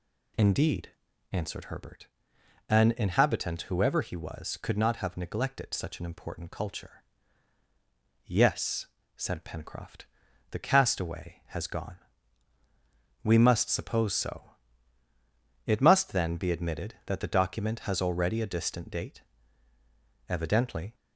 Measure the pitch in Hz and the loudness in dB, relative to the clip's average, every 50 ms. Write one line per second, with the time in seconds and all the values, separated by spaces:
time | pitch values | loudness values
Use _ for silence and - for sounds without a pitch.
0 | _ _ _ _ _ _ _ - 107 101 95 131 151 160 110 85 - - _ _ | _ _ _ _ _ _ _ 4 4 4 6 4 2 2 0 -2 -6 -12 _ _
1 | _ _ _ _ _ _ - 90 80 - - 78 - - 82 82 - - - _ | _ _ _ _ _ _ -4 -2 -2 -2 -6 -10 -8 -8 -10 -10 -10 -12 -16 _
2 | - _ _ _ _ _ _ _ _ _ _ _ _ - 107 110 110 117 113 - | -20 _ _ _ _ _ _ _ _ _ _ _ _ 2 6 6 6 6 6 4
3 | 110 95 - - 143 151 123 - - 92 82 82 - - 92 87 101 135 156 170 | 0 2 4 4 4 4 2 -2 -2 -4 -4 -6 -4 -4 0 2 2 2 2 -2
4 | - - 92 85 80 - - - - - - - - - 104 104 110 117 117 - | -4 -4 -8 -8 -8 -10 -10 -10 -8 -10 -10 -8 -4 -4 -2 0 0 0 0 -2
5 | - 90 - 90 90 - - 107 127 135 _ - - - - - - 82 - - | -6 -6 -4 -6 -6 -4 -4 -4 -4 -4 _ -10 -10 -8 -6 -8 -6 -8 -8 -8
6 | 90 85 85 - - - - - 85 80 - - 107 104 - - - - - - | -8 -8 -8 -8 -10 -10 -10 -10 -12 -14 -6 -6 -6 -6 -6 -12 -14 -14 -20 -20
7 | _ _ _ _ _ _ _ _ _ _ _ _ _ _ _ _ _ _ _ _ | _ _ _ _ _ _ _ _ _ _ _ _ _ _ _ _ _ _ _ _
8 | _ _ _ _ _ - 90 95 120 117 - - - - - - - _ _ _ | _ _ _ _ _ -2 4 4 4 4 4 0 -6 -6 -6 -8 -10 _ _ _
9 | _ _ _ - - - 92 82 _ - - 80 78 - - - - - - - | _ _ _ -8 -6 -4 -4 -6 _ -10 -10 -10 -10 -10 -12 -12 -12 -14 -18 -20
10 | - _ _ _ _ _ _ _ _ _ - - - - 135 139 131 - - - | -20 _ _ _ _ _ _ _ _ _ -10 -10 -2 4 4 4 4 4 0 -2
11 | 92 82 78 78 80 80 - _ _ - - 87 - - - 82 - - 90 - | -4 -6 -6 -10 -10 -14 -18 _ _ -8 -6 -6 -6 -4 -4 -6 -6 -8 -14 -18
12 | _ _ _ _ _ _ _ _ _ _ _ _ _ _ _ _ _ _ _ _ | _ _ _ _ _ _ _ _ _ _ _ _ _ _ _ _ _ _ _ _
13 | _ _ _ _ - 107 113 113 117 123 123 - - - - - - - - 113 | _ _ _ _ 2 6 6 8 8 6 6 4 2 -2 -2 -4 -4 -2 0 0
14 | 113 101 - - - - - - - - _ _ _ _ _ _ _ _ _ _ | 0 0 -2 -2 -4 -4 -8 -10 -14 -20 _ _ _ _ _ _ _ _ _ _
15 | _ _ _ _ _ _ _ _ _ _ _ _ _ - 110 104 127 156 190 - | _ _ _ _ _ _ _ _ _ _ _ _ _ 0 2 6 8 6 6 6
16 | - - - 92 85 82 85 85 98 90 85 80 85 82 78 - 87 110 - - | 2 -2 0 0 0 0 -2 -2 0 -2 0 0 -2 -2 -2 -4 -6 -10 -12 -16
17 | _ - 98 - - 85 - 95 92 - - - 101 110 113 - - - 98 - | _ -6 -4 -4 -2 0 2 2 2 2 -2 -4 -4 -4 -4 -4 -4 -2 -2 0
18 | 92 90 87 87 87 92 107 113 110 101 - 85 - - - 92 82 - - 85 | 0 0 0 0 0 0 0 -2 -4 -4 -4 -4 -4 -4 -6 -8 -10 -6 -6 -8
19 | 95 135 _ - _ _ _ _ _ _ _ _ _ _ _ _ _ _ _ _ | -8 -8 _ -20 _ _ _ _ _ _ _ _ _ _ _ _ _ _ _ _
20 | _ _ _ _ _ - 92 80 82 80 104 113 123 - - 85 82 107 _ _ | _ _ _ _ _ -6 -4 -4 0 2 2 2 2 0 -6 -8 -8 -8 _ _
21 | _ _ _ | _ _ _